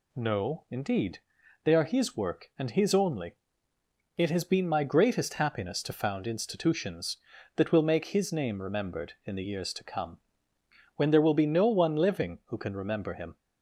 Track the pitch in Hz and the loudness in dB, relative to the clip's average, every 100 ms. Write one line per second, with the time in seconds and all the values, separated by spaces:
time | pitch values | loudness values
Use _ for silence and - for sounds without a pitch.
0 | _ 131 113 104 104 160 _ 123 143 247 | _ -4 0 0 -2 -6 _ -8 -2 0
1 | 123 - _ _ _ _ - 160 156 262 | 0 -6 _ _ _ _ 4 4 4 0
2 | 240 - 92 - - - 127 139 208 196 | 0 -2 -4 -4 -14 -8 -2 0 4 4
3 | 196 113 85 _ _ _ _ _ _ _ | 2 -2 -8 _ _ _ _ _ _ _
4 | _ - 165 170 156 190 180 156 139 143 | _ -2 0 0 2 0 2 0 4 4
5 | 240 202 - - 151 - 90 - - - | 4 2 -4 -2 -2 -2 -6 -6 -8 -4
6 | 107 98 104 113 - 101 165 165 101 85 | -4 -4 -6 -6 -8 -2 0 0 -6 -8
7 | - - _ - - - 156 165 156 160 | -8 -10 _ -20 -8 -2 4 4 4 0
8 | - 196 190 156 131 101 95 104 98 85 | 0 -4 -2 -2 -2 -4 -4 -4 -4 -6
9 | 85 - - 95 95 98 90 - - - | -8 -12 -8 -6 -4 -4 -6 -10 -10 -8
10 | 82 87 _ _ _ _ _ - _ - | -8 -12 _ _ _ _ _ -20 _ -2
11 | 147 156 156 151 151 160 220 202 165 151 | 4 6 6 4 4 4 4 4 2 2
12 | 180 185 90 85 _ 110 104 98 98 107 | 0 0 -6 -6 _ -6 -6 -6 -4 -4
13 | 92 87 85 - _ _ | -6 -8 -10 -12 _ _